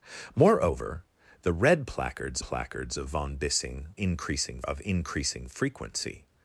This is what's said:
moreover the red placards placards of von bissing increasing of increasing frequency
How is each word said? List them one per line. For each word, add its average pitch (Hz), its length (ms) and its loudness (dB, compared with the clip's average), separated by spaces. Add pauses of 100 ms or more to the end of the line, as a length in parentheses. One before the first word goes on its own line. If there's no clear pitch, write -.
(340)
moreover 82 680 6 (380)
the 87 100 2
red 131 340 6
placards 65 540 -6
placards - 560 -6
of 67 120 -6
von 71 280 -4
bissing 69 600 -4
increasing 78 640 -2
of 73 220 -6
increasing 80 640 -2
frequency - 800 -6 (160)